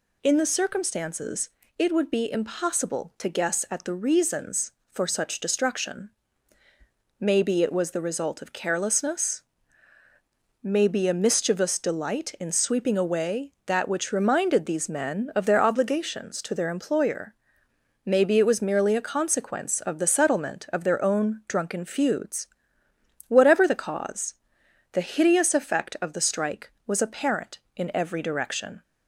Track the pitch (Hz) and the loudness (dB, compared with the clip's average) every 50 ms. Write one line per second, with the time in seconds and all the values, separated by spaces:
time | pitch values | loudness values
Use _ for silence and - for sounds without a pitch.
0 | _ _ _ _ _ 277 285 302 320 302 - - 381 392 - 392 359 - - 170 | _ _ _ _ _ 4 4 4 2 2 0 0 0 0 -2 -4 -4 -4 -4 -4
1 | 165 160 165 - - - - - - - _ _ _ _ _ - 320 349 330 330 | -6 -6 -6 -8 -8 -6 -6 -6 -8 -8 _ _ _ _ _ -2 0 0 2 0
2 | 294 - - 226 233 - - 226 220 220 - - 262 233 233 - - 190 - 127 | 0 0 -2 -2 -2 -2 -2 -4 -4 -6 -6 -4 -4 -2 -2 -2 -4 -4 -4 -6
3 | - 170 _ _ - 185 165 180 175 170 - - - - 185 175 - - 180 180 | -8 -10 _ _ -8 -4 -2 0 0 0 -2 -4 -4 -6 -8 -8 -6 -8 -6 -4
4 | 208 269 311 349 339 - - 151 - - - - - - _ _ _ _ _ - | 0 2 2 2 2 0 -4 -6 -8 -6 -6 -6 -6 -6 _ _ _ _ _ -4
5 | 185 170 - - 160 - - - - 170 - - 262 254 254 - - - - - | -2 -2 0 -4 -4 -4 -6 -6 -4 -4 -2 0 0 -2 0 -4 -8 -8 -8 -14
6 | 196 208 _ _ _ _ _ _ _ _ _ _ _ _ _ _ - _ _ _ | -16 -18 _ _ _ _ _ _ _ _ _ _ _ _ _ _ -20 _ _ _
7 | _ _ _ _ 208 208 196 196 190 202 185 175 170 - 175 180 175 165 - 180 | _ _ _ _ 2 4 4 4 4 4 4 2 2 2 2 0 -2 0 -2 -4
8 | 165 170 165 - 165 156 143 - - - - - - 170 170 170 196 220 - - | -4 -4 -4 -2 -4 -4 -4 -8 -14 -16 -14 -8 -2 -2 0 0 0 0 0 0
9 | - 285 339 - - - - - _ _ _ _ _ _ _ _ _ _ _ _ | 0 -2 -4 -2 -4 -4 -4 -8 _ _ _ _ _ _ _ _ _ _ _ _
10 | _ _ _ _ _ _ _ _ _ _ _ _ - 190 196 208 208 202 175 202 | _ _ _ _ _ _ _ _ _ _ _ _ -6 0 4 4 4 4 4 2
11 | 185 185 180 180 190 233 - - - - 208 175 190 175 - - - 180 165 160 | 2 2 2 2 2 2 2 2 2 2 2 2 2 0 -2 -2 -2 -2 -2 -2
12 | 151 147 202 294 320 - - _ 180 165 151 - - - 247 247 240 262 214 190 | -4 -4 -4 -4 -6 -10 -10 _ -8 -4 -2 -2 0 0 -2 0 0 0 0 0
13 | 185 165 170 165 160 175 196 247 277 277 _ _ _ - 185 185 - - 190 185 | 0 0 0 -2 -2 -4 -4 -6 -6 -10 _ _ _ -2 0 0 0 -2 -4 -4
14 | - - - 196 196 214 254 330 381 370 285 202 156 175 165 160 - - 160 143 | -2 -2 -2 0 2 4 4 2 2 4 2 2 2 0 -4 -4 -4 -6 -6 -4
15 | 139 135 156 190 240 285 - 214 190 214 208 208 - 220 226 247 254 220 269 330 | -4 -4 -4 -4 -6 -2 -2 0 2 4 4 6 4 4 4 2 0 0 0 -2
16 | 330 - - - - - - - - - 190 180 175 165 170 180 - - 202 208 | -2 -6 -8 -10 -12 -12 -12 -12 -8 -6 -4 -2 -2 -4 -4 -6 -4 0 0 2
17 | 294 202 - - - 214 _ _ _ _ _ _ _ _ _ _ _ _ _ _ | 2 2 0 -4 -10 -14 _ _ _ _ _ _ _ _ _ _ _ _ _ _
18 | _ 196 190 190 196 185 214 220 214 226 233 220 208 196 196 202 196 202 214 233 | _ 0 4 4 4 6 6 4 6 4 4 2 0 2 2 2 4 4 2 0
19 | 233 - - 285 320 330 - 247 - - - - - - - - - - 160 156 | -2 -4 -4 -2 0 0 -2 -4 -2 -6 -10 -8 -6 -6 -6 -4 -4 -6 -4 -2
20 | 175 170 - - 202 208 262 185 147 139 - - - - - 175 170 185 175 - | 0 0 4 4 4 4 4 2 0 -4 -8 -12 -10 -6 -6 -2 2 0 2 2
21 | - 196 202 208 214 214 220 220 _ - - 185 170 170 - 175 180 - - - | 2 0 2 2 0 0 -2 -4 _ -4 -4 -4 -4 -4 -8 -10 -8 -6 -2 0
22 | 285 277 190 - - - - - - _ _ _ _ _ _ _ _ _ _ _ | 2 2 2 -2 -4 -8 -10 -12 -12 _ _ _ _ _ _ _ _ _ _ _
23 | _ _ _ _ - _ 233 254 254 277 320 320 381 311 247 - - - 156 - | _ _ _ _ -6 _ 6 8 10 10 8 8 6 4 4 -2 -2 -6 -6 -6
24 | - - - - - - - _ _ _ _ _ _ _ _ _ _ _ - 185 | -6 -8 -8 -8 -10 -10 -10 _ _ _ _ _ _ _ _ _ _ _ -4 -4
25 | 175 - - 285 330 339 339 359 339 - - 285 277 - 175 165 - - - - | -4 -2 0 4 6 6 6 6 4 4 2 0 0 0 -2 -2 -2 -4 -8 -8
26 | 185 160 151 175 - - - - 156 151 - _ - - _ _ _ - 202 202 | -8 -6 -4 -2 -2 -2 -2 -2 -4 -4 -4 _ -14 -20 _ _ _ -4 0 0
27 | 233 220 - - - 277 220 170 - _ - _ _ _ _ - 180 170 - 185 | 0 -2 -2 -2 -2 0 0 -2 -4 _ -18 _ _ _ _ -6 -6 -2 -2 -2
28 | 170 170 175 165 156 165 151 143 127 - - - - 101 - - _ _ _ _ | -2 -2 -4 -6 -4 -2 -2 -2 -4 -4 -6 -8 -8 -10 -14 -16 _ _ _ _
29 | _ | _